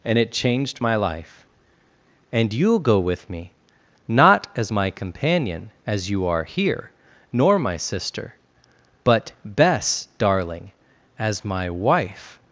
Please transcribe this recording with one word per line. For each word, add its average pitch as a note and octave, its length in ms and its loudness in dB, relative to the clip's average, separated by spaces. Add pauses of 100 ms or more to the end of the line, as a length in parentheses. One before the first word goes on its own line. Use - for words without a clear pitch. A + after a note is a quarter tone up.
And A2+ 140 0
it A#2 140 2
changed B2+ 500 -2
my A2+ 160 0
life. E2+ 460 -4 (880)
And A2+ 220 2
you'll G3+ 260 2
go A#2 200 4
with F2 300 -2
me, F2 220 -12 (560)
not E3 480 4
as A2+ 160 -2
my G2 200 0
companion G2+ 800 -4 (160)
as G2+ 240 -4
you G2 160 0
are E2 180 0
here, - 480 -4 (400)
nor E3 260 4
my F#2+ 200 -2
sister, - 560 -8 (720)
but, A2+ 280 2 (140)
Bess, C#3+ 600 0 (100)
darling! F#2+ 540 -2 (460)
As A2 260 -4
my F#2 260 -4
wife! G2+ 680 -2 (140)